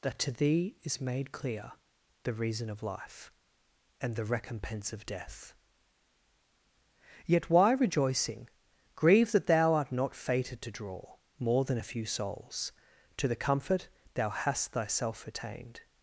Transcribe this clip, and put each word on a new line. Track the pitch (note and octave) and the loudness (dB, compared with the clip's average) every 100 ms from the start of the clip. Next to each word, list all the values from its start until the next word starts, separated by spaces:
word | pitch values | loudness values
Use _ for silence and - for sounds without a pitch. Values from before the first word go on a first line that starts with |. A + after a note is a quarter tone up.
that | C#3 - | -4 -4
to | - | -6
thee | A#2+ D3 D#3+ F#3 - | 0 2 4 0 -6
is | C#3+ - | -8 -4
made | B2+ B2+ C3+ | -2 -4 -4
clear | - C3+ G#2+ G#2 - _ _ _ _ | -6 -6 -6 -8 -18 _ _ _ _
the | - | -6
Reason | A2 A2+ A2 A2+ | -2 -2 -2 -6
of | G#2+ | -4
Life, | G#2+ F#2+ - - - _ _ _ _ _ _ _ | -6 -6 -10 -16 -20 _ _ _ _ _ _ _
and | C3 | -6
the | A2 | -4
Recompense | G#2+ A#2 - A2+ - A2 G2+ | -2 -4 -4 -8 -6 -6 -6
of | G2+ | -10
Death: | - F#2+ - - - - _ _ _ _ _ _ _ _ _ _ _ _ _ _ - - | -8 -10 -10 -14 -16 -20 _ _ _ _ _ _ _ _ _ _ _ _ _ _ -20 -14
yet | - E3+ - | 2 2 6
why | E3+ G3+ | 8 8
rejoicing, | C4 A#3 D3+ C3+ C3 - A2 A#2 _ _ _ _ | 6 2 4 2 0 -2 -6 -14 _ _ _ _
grieve | - D#3+ G#3 A3+ | 2 6 8 8
that | G3+ - | 2 4
thou | D#3+ D#3+ | 4 6
art | D#3+ C3+ | 4 2
not | B2+ C3 | 0 -2
fated | - - B2+ B2 A#2 | -2 0 0 0 -8
to | A#2 | -10
draw | G2+ G2+ F#2 - - _ _ | -8 -8 -8 -12 -20 _ _
more | A#2+ B2 | 2 2
than | C3 A#2+ | 2 -2
a | |
few | - A#2+ | -4 -6
souls | G#2+ - G2+ - - - - _ _ _ _ - | -6 -4 -4 -6 -10 -10 -10 _ _ _ _ -4
to | C3 | -2
the | A#2 | 0
comfort | - C#3+ - F#3 - _ - | 2 0 2 -2 -2 _ -10
thou | - G#2+ | -4 -2
hast | - - C3 - | 0 -2 -2 -4
thyself | B2 G#2+ - A#2+ - - | -4 -2 -2 -2 -6 -10
attained!" | - A2 G#2+ A#2+ A#2 - _ | -8 -8 -10 -14 -18 -20 _